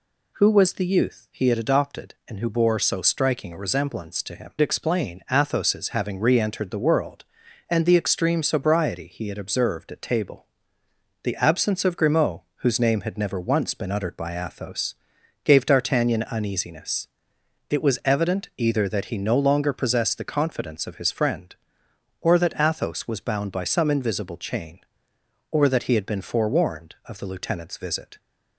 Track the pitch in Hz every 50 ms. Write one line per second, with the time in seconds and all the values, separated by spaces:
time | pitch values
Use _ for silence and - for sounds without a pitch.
0 | _ _ _ _ _ _ _ - 202 214 208 202 190 180 - - 180 175 196 180
1 | 117 - - - _ _ _ - 131 123 117 113 113 127 135 139 143 _ - -
2 | 87 98 - _ _ - 107 98 113 113 107 120 117 113 110 104 - - - 95
3 | 87 - - - 131 135 127 - - 90 82 85 101 95 113 139 143 143 - 98
4 | 82 80 - - - - 90 - 101 101 _ - 151 - - - - 156 175 185
5 | 139 90 87 90 - - 127 139 147 - - 107 90 - - 92 - - - 113
6 | 98 104 95 92 104 123 127 117 110 107 104 - 107 95 - 101 110 156 165 117
7 | 82 82 - _ - _ _ _ _ - - - _ _ 170 165 160 175 180 175
8 | - - - - 165 165 170 165 151 - - 143 131 151 156 170 160 123 90 85
9 | 78 78 - - 113 104 98 104 95 95 - 127 123 110 85 80 - - - _
10 | - - 127 113 101 - - - _ _ _ _ _ _ _ _ _ _ _ _
11 | _ _ _ _ - 127 - - 120 139 170 - - 214 196 - - 185 170 -
12 | 160 151 151 165 151 101 85 87 _ _ _ _ - 123 - - 120 117 113 104
13 | - 110 92 104 107 98 101 92 90 107 135 160 - - - _ 101 92 98 104
14 | 95 - - - 85 85 87 87 90 85 - - - 82 95 - - - - _
15 | _ _ _ _ _ _ _ _ _ - 143 139 - - 143 131 - - 139 123
16 | 120 120 117 110 113 - 120 110 107 101 98 92 - 87 82 80 - - - -
17 | - _ _ _ _ _ _ _ _ _ _ _ _ _ 147 139 151 147 123 -
18 | - 135 135 143 165 165 185 202 - - _ - 117 113 104 107 101 95 107 101
19 | 95 - 117 101 98 107 117 139 139 139 143 147 143 147 135 - 135 113 123 120
20 | 113 - - - - - - 143 156 165 - - - 80 78 - - - 85 -
21 | 87 - - - 151 143 107 82 87 90 - _ _ _ _ _ _ _ _ _
22 | _ _ _ _ - 165 175 170 175 165 - - 151 160 160 - - 85 82 -
23 | - - 113 101 _ - 107 104 104 101 92 95 90 - - 180 160 151 147 143
24 | 123 117 95 104 98 90 87 - - - - 107 82 80 82 _ _ _ _ _
25 | _ _ _ _ _ _ _ _ _ _ - 151 147 135 131 123 - - 123 110
26 | 98 - 107 98 - - - 117 110 107 120 165 175 113 82 78 82 80 - _
27 | _ - 104 - 101 95 95 92 - - 98 87 85 82 - - - 87 - -
28 | - _ - _ _ _ _ _ _ _ _